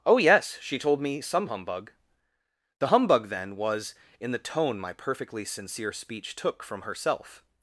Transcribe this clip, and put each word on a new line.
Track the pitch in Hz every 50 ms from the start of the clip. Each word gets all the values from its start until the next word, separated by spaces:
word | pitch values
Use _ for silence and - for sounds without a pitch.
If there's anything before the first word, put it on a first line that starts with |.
| _
"Oh | - 226
yes, | 254 180 151 196 190 - - - -
she | - - 147 127
told | - 147 147 139
me | 143 143 139 147
some | 127 - - 175 202
humbug." | - 113 95 92 98 90 92 104 - _ _ _ _ _ _ _ _ _ _ _ _ _ _ _ _ _ _
"The | 143
humbug | 131 196 247 262 202 139 120 107
then | 98 104 92 92 98 98
was | 98 107 110 107 107 107 - - _ - _ _ _
in | 113 123
the | 123 117
tone | - - - 151 160 139 113 98
my | 92 90 90
perfectly | - - 135 131 - 131 - - 110 104
sincere | - - - 98 92 - - 110 104
speech | - - - - 117 107 - - -
took | - - 170 - _ -
from | - 110 98 -
herself. | 107 98 - - 160 131 - - - - - _ _ _ _